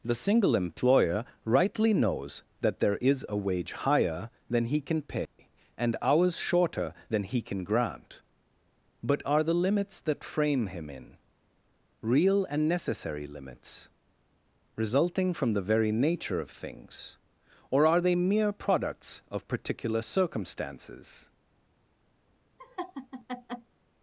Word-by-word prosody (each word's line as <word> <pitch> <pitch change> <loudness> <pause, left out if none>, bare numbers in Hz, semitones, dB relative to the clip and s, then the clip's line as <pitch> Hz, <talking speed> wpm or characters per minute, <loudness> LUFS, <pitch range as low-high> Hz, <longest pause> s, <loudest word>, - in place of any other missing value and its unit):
The 120 +1 0
single 200 - +4
employer 105 +3 +3 0.2
rightly 195 - +3
knows 70 - 0 0.2
that - - 0
there 100 - +2
is 135 +2 +2
a 105 - -2
wage 95 -3 -2
higher 90 +8 +1 0.2
than 120 -1 +2
he 150 +6 0
can 155 +2 -2
pay - - -8 0.3
and 115 0 0
hours 170 +4 +4
shorter 175 -1 +1 0.2
than 105 -2 0
he 115 +5 -2
can 95 -4 -5
grant. 115 +5 -2 0.8
But 140 0 +1
are 150 +2 +3
the 165 +1 +1
limits 195 +2 +1
that 150 -2 -2
frame 145 -8 0
him 85 -5 -9
in, 65 -2 -15 0.8
real 185 - +4
and 155 -2 0
necessary 75 - -2
limits, 70 -4 -9 0.9
resulting 170 - +2
from 125 -8 0
the 100 -2 -2
very 110 0 +3
nature 145 +10 0
of - - -7
things, - - -9 0.5
or 145 +4 +5
are 170 +2 +5
they 180 0 +3
mere 205 +4 +2
products 205 - -2
of - - -7
particular 115 -1 -3
circumstances? 185 +9 -3
130 Hz, 120 wpm, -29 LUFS, 105-175 Hz, 0.9 s, or